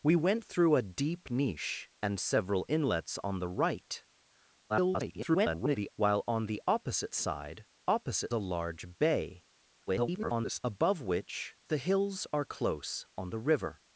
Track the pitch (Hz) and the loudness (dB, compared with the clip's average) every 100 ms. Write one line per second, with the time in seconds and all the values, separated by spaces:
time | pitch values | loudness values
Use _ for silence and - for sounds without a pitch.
0 | 147 175 170 226 - - 170 143 101 90 | 6 6 4 0 -2 2 6 6 2 -2
1 | 143 175 - 123 139 78 - - - _ | -2 -2 -2 0 0 0 -6 -6 -10 _
2 | 104 101 - 127 95 98 - 160 143 85 | -2 -2 0 0 2 0 2 0 2 0
3 | - - 101 95 90 95 170 107 _ - | -2 -6 -4 -2 -2 0 -2 -2 _ -14
4 | _ _ _ _ _ _ _ - 185 185 | _ _ _ _ _ _ _ 2 2 0
5 | 101 87 - 165 208 82 117 120 101 - | -4 -6 0 2 2 2 0 0 -2 2
6 | 104 104 - 113 110 107 - 226 - - | 2 2 0 -2 -2 -2 0 0 -2 -4
7 | 98 - 98 73 73 85 - _ - 226 | -4 -4 -4 -4 -8 -12 -16 _ -2 0
8 | - 107 - 117 98 87 85 82 90 - | -2 -4 -2 -2 0 -2 -2 -6 -12 0
9 | 160 131 78 90 _ _ _ _ - 98 | 2 2 -2 -8 _ _ _ _ -2 0
10 | 120 185 214 117 117 - 123 101 170 185 | 2 0 -2 -2 -2 -2 -4 2 2 2
11 | 107 90 - - - - - 151 139 196 | 0 -2 -2 -12 -12 -14 -6 -4 2 2
12 | 202 190 - 147 139 - 110 78 - - | 2 -4 -4 -4 -4 -2 0 0 -6 -10
13 | - - 90 110 123 143 87 78 _ | -10 -8 -6 -4 0 0 0 -8 _